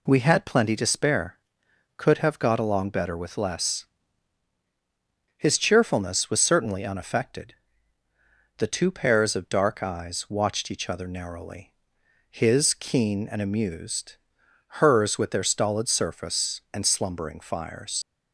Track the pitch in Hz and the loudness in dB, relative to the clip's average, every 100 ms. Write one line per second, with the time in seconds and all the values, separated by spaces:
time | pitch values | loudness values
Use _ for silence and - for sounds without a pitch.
0 | - 135 123 165 - 135 110 110 120 - | 4 4 6 4 4 0 2 0 0 0
1 | 147 127 82 _ _ _ _ _ _ - | 0 0 -4 _ _ _ _ _ _ 0
2 | - 151 156 - 123 113 110 98 98 101 | 2 4 2 0 0 0 2 0 0 -2
3 | 87 85 87 - 98 85 - - - _ | -4 -6 -8 -4 -4 -2 -4 -6 -10 _
4 | _ _ _ _ _ _ _ _ _ _ | _ _ _ _ _ _ _ _ _ _
5 | _ _ _ _ 156 - - 220 220 120 | _ _ _ _ 0 2 4 4 4 0
6 | 95 92 - 107 - 165 113 98 104 95 | 0 -4 -2 0 2 2 0 -4 -4 -6
7 | - 120 123 - - _ _ _ _ _ | -4 -4 -4 -12 -16 _ _ _ _ _
8 | _ _ _ _ _ - 110 - 180 - | _ _ _ _ _ -4 -4 0 0 0
9 | 131 110 110 98 90 101 98 - 95 85 | 2 4 4 -2 -2 0 0 0 -8 -8
10 | 85 87 - 104 104 - - 98 - 90 | -8 -10 -6 -2 0 -2 -8 -8 -6 -6
11 | 90 90 87 85 87 90 - _ _ _ | -6 -8 -10 -12 -14 -16 -18 _ _ _
12 | _ _ _ - 117 127 151 - - 139 | _ _ _ 2 4 4 2 -2 -2 0
13 | 107 101 110 107 98 107 104 82 107 - | 2 0 -4 -4 -2 0 -2 -4 -8 -10
14 | - - _ _ _ _ _ - 156 117 | -10 -20 _ _ _ _ _ 4 6 6
15 | 107 - 104 104 92 - 104 107 117 - | 4 -2 -2 -2 -2 0 0 0 0 0
16 | 87 - 87 - - - _ 104 95 - | -2 -4 -6 -4 -4 -6 _ -4 -2 -2
17 | 98 85 80 80 - 85 82 - - - | -4 -4 -8 -10 -8 -8 -8 -12 -10 -8
18 | - _ _ | -10 _ _